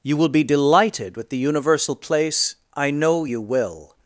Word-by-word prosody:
You 145 +2 -1
will 165 +1 +3
be 155 +2 +3
delighted 145 - +2
with 115 - -11
the 130 - -6
universal 150 +2 +1
place; 155 +1 0 0.2
I 145 -1 -1
know 160 +2 0
you 120 -6 -5
will. 105 - -5
145 Hz, 180 wpm, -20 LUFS, 135-155 Hz, 0.2 s, will